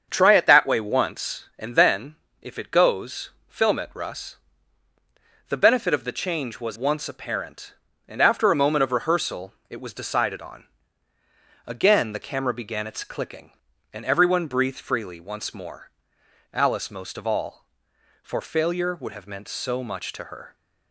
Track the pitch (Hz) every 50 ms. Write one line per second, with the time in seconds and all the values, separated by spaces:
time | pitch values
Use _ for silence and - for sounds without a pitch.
0 | _ _ - - 180 202 214 185 - - 147 147 - 139 127 117 107 104 117 131
1 | 107 85 87 - - - - - - - _ - - 120 120 151 180 156 101 101
2 | 113 147 156 _ _ _ _ _ _ 123 - 120 107 _ - 170 180 143 104 95
3 | 104 127 - - - - _ _ _ _ _ - 220 220 160 104 87 - - 90
4 | 85 87 - - - - - _ _ _ _ _ _ _ _ _ _ _ _ _
5 | _ _ _ _ _ _ _ _ _ _ 147 127 160 220 254 240 - 180 151 127
6 | 120 123 117 - - 185 170 160 135 120 110 - 120 113 104 110 123 143 151 151
7 | - - - - - 123 113 101 87 76 69 - - - - _ _ _ _ _
8 | _ - 107 117 139 180 233 - 226 208 170 143 139 147 156 147 135 127 127 117
9 | - 156 170 170 - - 107 90 92 98 _ _ _ _ 120 117 131 117 - -
10 | 117 - - 127 117 104 95 90 85 - - - - _ _ _ _ _ _ _
11 | _ _ _ _ _ _ _ _ _ _ _ _ _ - 123 117 - 196 214 170
12 | 120 110 104 107 - - 156 135 135 127 113 117 113 104 110 107 107 110 - -
13 | - - - - 131 - - 95 - - _ _ _ _ _ _ _ _ - 113
14 | 113 127 139 156 175 175 180 180 170 143 127 127 131 131 131 - - - 135 117
15 | 107 92 87 85 85 95 107 107 - - - 101 92 85 69 69 - _ _ _
16 | _ _ _ _ _ _ _ _ _ _ - 120 139 135 117 101 - - 104 95
17 | 92 - - 107 98 113 110 95 82 87 - _ _ _ _ _ _ _ _ _
18 | _ _ _ _ _ - - 117 - - - 160 156 170 175 180 175 180 180 156
19 | 135 110 - 104 92 98 101 98 101 - - - - 131 123 127 127 113 98 90
20 | - - - - - - - - - - _ _ _ _ _ _ _ _